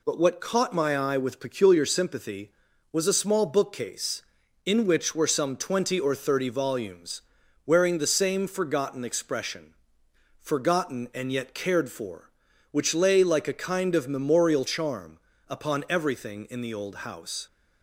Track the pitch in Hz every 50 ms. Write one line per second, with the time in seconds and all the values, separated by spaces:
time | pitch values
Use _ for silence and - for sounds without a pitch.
0 | _ 151 - - 170 180 175 - - - - 233 247 - - 170 156 151 143 139
1 | 135 139 139 135 131 127 - _ - 120 - - 196 190 180 160 139 - - 180
2 | 180 175 - 110 - 120 101 98 101 - _ _ _ _ _ _ _ _ - 160
3 | 156 196 190 - - 196 208 214 214 151 135 202 196 196 - - 120 95 - -
4 | - - - - _ _ _ _ _ _ _ _ _ 190 202 233 226 185 165 151
5 | - - - 156 156 - - - 151 139 131 - - - 190 196 185 - 185 180
6 | - 143 135 131 - - 139 135 131 127 110 135 135 135 131 127 113 98 90 87
7 | 87 - - - _ _ _ _ _ _ _ _ _ - 160 175 180 175 175 160
8 | 147 143 - - 196 190 190 190 196 185 - 190 180 139 139 143 139 135 - 131
9 | 120 117 - - - - 139 113 104 - - 92 78 78 _ _ _ _ _ _
10 | _ _ _ _ _ _ _ _ _ - 156 139 123 165 175 180 180 - 139 120
11 | 120 - - 131 127 131 131 135 123 - _ - - 185 180 170 151 120 - -
12 | 113 95 85 80 - _ _ _ _ _ _ _ _ _ - 147 139 - - 160
13 | 185 190 196 190 185 175 160 147 - 147 131 - - 170 185 185 185 185 170 165
14 | 127 135 139 131 139 143 156 175 170 165 151 135 127 - - - 160 151 127 101
15 | 87 78 80 _ _ _ _ _ _ _ 139 - - 151 147 139 147 - 170 180
16 | 151 147 123 - - 113 101 104 107 - 123 123 120 117 110 104 104 101 92 90
17 | - 120 95 85 85 - - - - _ _ _ _ _ _ _